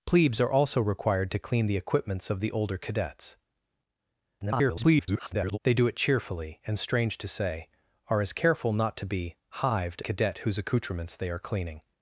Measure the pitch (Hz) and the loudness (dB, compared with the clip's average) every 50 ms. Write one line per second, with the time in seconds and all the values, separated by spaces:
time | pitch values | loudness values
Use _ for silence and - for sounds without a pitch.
0 | _ - - 180 165 139 113 - 123 117 135 135 143 135 - 131 110 104 98 - | _ 4 4 6 6 4 4 2 0 4 4 4 4 4 2 2 2 2 0 2
1 | - 110 98 95 95 92 - 101 - - 123 117 110 104 101 92 - - - 143 | 2 2 2 2 2 0 -2 -6 -2 0 0 2 2 2 0 -2 0 0 0 0
2 | - 104 95 92 - - 107 95 101 110 - 110 107 101 98 87 - - 107 110 | 0 -2 -4 -4 -2 -2 -2 -2 -2 -2 0 -2 -2 -2 -2 -6 -6 -4 -2 -2
3 | 92 73 - - - - - _ _ _ _ _ _ _ _ _ _ _ _ _ | -2 -2 -4 -8 -8 -8 -8 _ _ _ _ _ _ _ _ _ _ _ _ _
4 | _ _ _ _ _ _ _ _ 101 104 131 120 135 127 - - - 160 165 147 | _ _ _ _ _ _ _ _ -4 -2 0 2 2 2 0 2 4 4 4 4
5 | - - 95 - - - - 104 87 95 95 107 _ 127 120 120 120 120 - - | 4 0 -2 -2 -2 -4 -2 0 0 0 -2 0 _ 2 4 4 4 2 2 0
6 | - - 135 117 - - 95 82 80 78 78 _ _ - 107 101 - - - 120 | 0 2 2 0 0 -4 -6 -6 -6 -10 -12 _ _ -4 -2 -2 -2 0 0 0
7 | 117 110 - - - 98 - - 104 90 80 80 80 _ _ _ _ _ _ _ | 0 0 -2 -2 -4 -2 -2 0 -2 -2 -2 -6 -10 _ _ _ _ _ _ _
8 | _ - 113 104 104 98 - - - 165 156 - - 117 107 107 110 110 - - | _ -2 0 2 2 0 -2 2 2 2 2 2 0 0 0 2 0 -2 -2 -6
9 | 107 95 101 92 87 85 - _ _ _ - - - 131 113 98 87 87 87 - | -6 -4 -4 -4 -4 -6 -10 _ _ _ -8 -2 0 0 0 0 -2 -4 -6 -8
10 | - - 98 92 110 101 90 - - 110 98 104 98 - - 120 - - 92 85 | -6 -6 -2 0 0 -2 -2 -2 -2 -2 -2 -2 -2 0 0 0 0 -2 -6 -6
11 | 85 85 - - 95 90 87 85 - - 113 98 87 85 78 78 _ _ _ _ | -4 -6 -6 -4 -4 -4 -4 -6 -4 -4 -4 -4 -4 -4 -8 -12 _ _ _ _